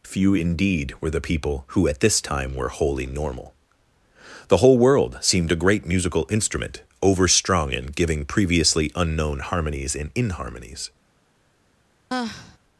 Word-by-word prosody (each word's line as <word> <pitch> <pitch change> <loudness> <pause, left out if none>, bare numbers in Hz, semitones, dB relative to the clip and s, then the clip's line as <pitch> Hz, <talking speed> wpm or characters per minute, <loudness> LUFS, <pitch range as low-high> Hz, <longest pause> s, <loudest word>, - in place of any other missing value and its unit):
Few 95 0 0
indeed 85 -4 -1
were - - -4
the - - -3
people 70 -1 -5
who - - +1
at - - -4
this - - +4
time 65 -2 -6
were 65 - -5
wholly 65 -2 -3
normal. 70 -1 -9 0.9
The - - +5
whole 130 -1 +7
world 130 +4 +3
seemed 90 -3 +2
a - - +1
great 95 +4 +1
musical 90 -2 -1
instrument, 105 -1 -3 0.2
overstrung 90 -6 +3
and 65 +4 -6
giving 80 -4 -1
previously 85 -4 +2
unknown 80 -5 -3
harmonies 75 -5 -4
and 75 +2 -9
inharmonies. 65 - -6
80 Hz, 130 wpm, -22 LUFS, 70-95 Hz, 0.9 s, whole